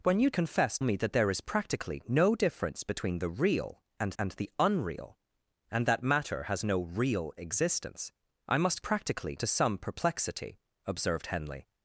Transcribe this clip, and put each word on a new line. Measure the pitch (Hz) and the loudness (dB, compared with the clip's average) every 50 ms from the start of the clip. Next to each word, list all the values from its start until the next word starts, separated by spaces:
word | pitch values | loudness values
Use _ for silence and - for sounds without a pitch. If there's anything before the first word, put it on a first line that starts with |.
| - | 4
"When | 185 185 202 | 4 4 6
you | 254 277 | 4 4
confess | - - 170 160 - - 151 117 - - 135 | 4 2 0 2 2 2 2 2 2 0 2
me | 123 101 | 2 2
that | 92 - 101 | 2 0 2
there | - 123 110 98 | 4 4 4 4
is | 95 - | 2 0
practically | - - - 214 202 - - - - - 76 69 - | -4 -2 -2 -2 0 0 -4 -4 -2 -6 -6 -6 -4
no | - 120 147 175 202 226 | 0 4 4 6 4 4
difference | - 208 170 - - - 80 - - - | 4 2 0 0 0 -4 -4 -4 -6 -6
between | - - - - 95 90 | -6 -6 -2 -2 -2 0
the | 85 87 85 | 0 -2 -2
real | 85 104 156 208 170 92 62 - - _ _ _ _ _ | 0 2 2 4 4 2 0 -4 -10 _ _ _ _ _
and | 110 98 - - | -4 -4 -2 -2
and | 104 92 | -4 -4
the | - - 104 - _ | -2 -4 -6 -6 _
unreal, | - 156 202 208 180 110 85 71 - - - - _ _ _ _ _ _ _ _ _ _ _ | 2 2 4 4 2 0 -2 -4 -6 -10 -14 -18 _ _ _ _ _ _ _ _ _ _ _
and | - 117 120 | -2 0 2
that | 120 117 - | 2 2 2
matter | 120 131 139 151 143 - - 65 - | 2 2 2 0 0 -2 -6 -6 -2
has | - 101 92 - | -4 -2 -2 0
no | 104 98 92 87 | 0 2 0 0
real | 85 85 104 127 135 113 92 82 76 - | -2 -2 0 0 2 0 0 -2 -6 -8
existence, | - 90 80 - - 160 175 - - - - - - - - _ _ _ _ _ _ _ | -10 -8 -6 -2 0 0 0 0 -4 -6 -8 -12 -12 -14 -14 _ _ _ _ _ _ _
I | - 127 | -2 0
must | 143 175 185 - | 0 2 0 -2
practically | - - - 214 208 - - - - - 80 71 | -4 -2 -4 -4 -2 -2 -4 -4 -4 -4 -6 -4
to | - - | -2 -2
some | - - - 156 120 101 | -2 2 2 2 2 2
perplexity," | 92 - - - - - 170 - - - - - - - 57 - _ _ _ _ _ _ | -2 -4 -8 -6 0 -2 -2 0 0 -6 -6 -6 -6 -10 -10 -12 _ _ _ _ _ _
observed | - 95 87 - 95 85 78 - | -6 -6 -2 0 0 -2 -2 -2
Henley. | - 98 85 76 73 69 67 - _ _ _ | -4 -4 -4 -4 -6 -8 -10 -14 _ _ _